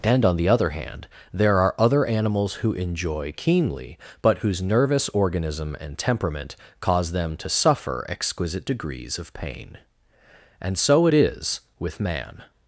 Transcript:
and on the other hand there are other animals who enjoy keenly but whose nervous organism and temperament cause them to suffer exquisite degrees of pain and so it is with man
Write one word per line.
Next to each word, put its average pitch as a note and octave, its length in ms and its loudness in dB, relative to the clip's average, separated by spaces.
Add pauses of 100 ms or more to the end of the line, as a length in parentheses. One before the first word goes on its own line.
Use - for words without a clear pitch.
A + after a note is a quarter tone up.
and A#2 220 4
on F2 120 4
the E2+ 120 2
other G#2+ 220 4
hand C#2+ 360 -10 (260)
there G2+ 260 4
are F#2 180 2
other C3 280 4
animals G#2 500 0
who A2 180 0
enjoy E2 640 -4
keenly F2+ 640 0 (240)
but A2 180 4
whose F#2 220 0
nervous C3 480 2
organism D#2+ 720 0
and D2 180 -10
temperament D#2 580 -2 (240)
cause F2+ 320 0
them E2+ 260 -2
to F#2 120 -10
suffer D#2+ 600 0
exquisite - 560 -4
degrees C#2 540 -6
of E2+ 140 -12
pain - 440 -10 (840)
and F#2+ 160 -4
so D#3 300 4
it D#3+ 80 4
is - 480 2 (180)
with - 220 -4
man D#2+ 420 -4 (240)